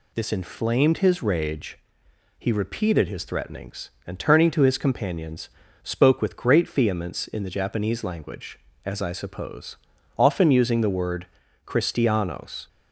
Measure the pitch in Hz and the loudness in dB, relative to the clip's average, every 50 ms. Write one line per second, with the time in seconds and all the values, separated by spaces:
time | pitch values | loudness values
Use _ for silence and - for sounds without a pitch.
0 | _ _ _ - 110 - 110 95 90 - - - 113 113 117 127 143 156 165 - | _ _ _ -6 -4 -2 -4 -4 -4 -8 -6 -4 -2 0 2 4 4 4 4 4
1 | 196 185 180 - - 107 92 82 78 76 78 76 - - - _ _ _ _ _ | 4 2 2 2 0 0 0 0 0 -2 -4 -6 -10 -14 -16 _ _ _ _ _
2 | _ _ _ _ _ _ _ _ - 123 110 104 95 - - - 208 220 214 135 | _ _ _ _ _ _ _ _ -2 -2 0 0 -2 -4 -4 -2 0 2 4 2
3 | 98 85 101 85 - - 90 80 - - 78 67 65 62 - - - - _ _ | 2 0 -2 -8 -8 -6 -6 -6 -6 -6 -10 -12 -12 -14 -14 -16 -16 -16 _ _
4 | _ - 90 - - - 151 156 165 165 - 156 139 131 127 - - 139 123 - | _ -12 -10 -4 2 4 4 6 4 4 4 4 4 4 2 2 -2 -2 -2 0
5 | 110 92 87 82 80 80 80 78 - - _ _ _ _ _ _ _ - - _ | -4 -4 -4 -6 -6 -8 -8 -10 -12 -16 _ _ _ _ _ _ _ -14 2 _
6 | 139 131 131 - 113 95 - - - 120 135 170 165 - - - 123 104 90 87 | 6 6 6 4 0 -4 -4 -2 2 4 4 4 4 2 0 0 0 2 0 -2
7 | 85 92 95 - - - - 107 101 92 - 98 95 101 - 110 104 107 117 110 | -4 -6 -6 -8 -10 -8 -6 -6 -6 -4 -4 -4 -4 -2 -2 -2 -2 -2 -2 -2
8 | - 95 87 82 - - 58 - - - - - _ _ _ _ _ 101 101 95 | -4 -6 -6 -6 -10 -12 -12 -12 -14 -16 -18 -20 _ _ _ _ _ -8 -6 -4
9 | 98 87 87 - - 98 - - 82 50 50 65 - - - _ _ _ _ _ | -4 -4 -4 -6 -8 -10 -8 -8 -8 -8 -10 -12 -14 -16 -18 _ _ _ _ _
10 | _ _ _ - 120 147 - - 185 156 135 127 120 110 117 117 113 104 95 92 | _ _ _ 2 2 2 4 4 4 6 6 6 4 4 2 2 2 0 0 0
11 | 90 90 87 87 85 _ _ _ _ _ _ _ _ - - 123 - - - 123 | -2 -2 -4 -6 -8 _ _ _ _ _ _ _ _ -4 -2 -2 -2 0 0 0
12 | 117 110 107 110 101 90 78 - - - - - - _ _ _ _ _ | 2 2 2 0 0 -2 -4 -8 -10 -14 -16 -16 -16 _ _ _ _ _